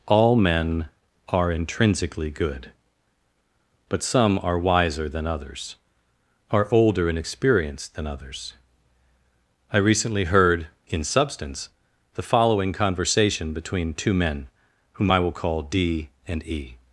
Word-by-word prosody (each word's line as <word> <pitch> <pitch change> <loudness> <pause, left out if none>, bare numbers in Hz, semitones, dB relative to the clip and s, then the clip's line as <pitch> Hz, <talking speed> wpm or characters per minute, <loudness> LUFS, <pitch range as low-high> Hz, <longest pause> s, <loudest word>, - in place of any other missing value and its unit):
All 115 +3 +6
men 80 -5 +1 0.4
are 90 -2 +1
intrinsically 85 -2 -1
good, 75 - -5 1.2
but - - -4
some 110 -7 +3
are 85 -1 -1
wiser 85 -4 +1
than 80 +1 -6
others, 70 -4 -8 0.7
are 105 0 +2
older 110 -7 +4
in 85 -1 -1
experience 80 - 0
than 75 - -10
others. 70 -3 -10 1.2
I - - +2
recently 105 0 +3
heard, 85 -2 +4 0.2
in 80 -4 -4
substance, 70 -2 -2 0.5
the - - -6
following 110 -6 +2
conversation 95 -2 +1
between 80 0 -5
two 100 +7 -1
men 80 -6 -1 0.5
whom 100 -3 +1
I 95 0 +6
will 90 -1 0
call 80 -3 -3
D 80 -2 -2 0.2
and 80 -2 -7
E 65 -6 -9
85 Hz, 125 wpm, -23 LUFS, 80-100 Hz, 1.2 s, All